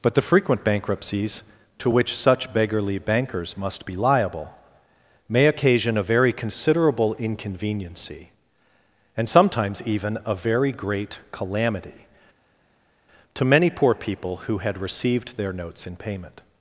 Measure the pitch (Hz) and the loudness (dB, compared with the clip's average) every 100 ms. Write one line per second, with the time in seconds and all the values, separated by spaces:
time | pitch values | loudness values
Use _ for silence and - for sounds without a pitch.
0 | 123 139 - 180 196 120 110 104 - 98 | 4 2 4 2 4 0 2 0 -2 -6
1 | - 101 107 - - _ _ _ 127 120 | -4 -4 -4 -8 -18 _ _ _ 2 2
2 | 120 - 135 127 - 110 110 107 101 98 | 2 2 2 2 0 0 0 0 -2 -4
3 | 104 113 131 92 85 - 98 - - 92 | 0 -2 0 -6 -8 -6 -6 -6 -10 -2
4 | 120 135 95 82 78 - _ _ _ _ | 2 2 2 -4 -12 -16 _ _ _ _
5 | _ _ _ 117 147 - 139 123 113 110 | _ _ _ 4 4 4 4 4 2 0
6 | 92 117 127 - 113 - - 160 160 123 | 2 4 2 0 -6 -2 2 4 2 2
7 | 110 107 110 107 104 92 104 104 90 85 | 0 0 -4 -4 -8 -4 -4 -4 -6 -12
8 | - 73 - _ _ _ _ _ _ _ | -14 -14 -18 _ _ _ _ _ _ _
9 | _ - 117 170 196 - 101 101 117 107 | _ -4 4 6 6 2 -2 -4 -4 -2
10 | 104 110 - 98 117 113 139 131 98 101 | -2 -4 -4 -2 0 0 0 -2 -4 -4
11 | 104 - - - 95 101 117 98 - - | -4 -12 -16 -10 -4 0 0 -2 -8 -20
12 | _ _ _ _ _ _ _ _ _ _ | _ _ _ _ _ _ _ _ _ _
13 | _ _ _ - 131 143 175 - 135 113 | _ _ _ -2 4 6 4 4 2 2
14 | - 95 92 90 - 104 101 92 92 - | -2 -6 -6 -8 -4 -2 -2 -4 -8 -4
15 | 123 123 - - 98 92 85 - 92 87 | -2 -2 -4 -6 -6 -6 -10 -12 -14 -10
16 | 110 95 82 - _ _ | -10 -10 -12 -20 _ _